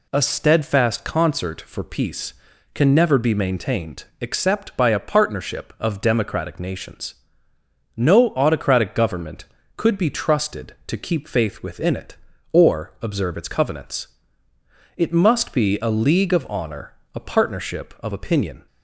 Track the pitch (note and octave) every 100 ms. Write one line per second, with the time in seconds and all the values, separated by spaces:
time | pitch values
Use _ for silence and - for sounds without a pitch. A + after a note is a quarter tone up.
0 | _ C#3+ - - D3+ E3 C#3+ C#3 A#2+ -
1 | - D#3+ E3 C#3+ F2 D#2+ - - F2+ -
2 | G#2 - - - _ _ _ - C#3 C#3+
3 | E3 C3+ A#2 G#2 F#2 F#2 - A2+ D#2+ -
4 | - _ A#2+ - F#3 G3+ - - B2 G#2
5 | - G#3 G#3+ G2+ - E2+ - - A2 G2
6 | A2+ A2+ G#2 F#2+ E2 - F2+ F#2+ - -
7 | - - _ _ _ _ _ _ _ -
8 | B2+ G#3 B3 C3 D3 D3+ - B2+ G#2 -
9 | A2+ F2 E2 D#2+ - _ _ - A3+ G3
10 | E3 - - D3 - C#2+ B1+ - - G#2+
11 | - D#3+ - B2+ A2 - F2 - E3+ A2
12 | - - - _ _ E3 D#3+ D#2 D2+ _
13 | A2 G2 F#2 E2+ - - B2 D2 - -
14 | - _ _ _ _ _ _ _ _ -
15 | E3+ E3+ G3 A#3+ - C3 G2+ G2+ A#2 A2
16 | B2 F3 F#3+ F3 C3 G2 D#2 D2+ - _
17 | _ - - A3 A3 F#2 - E2 - -
18 | A2 G2 - E3 F2 - _ _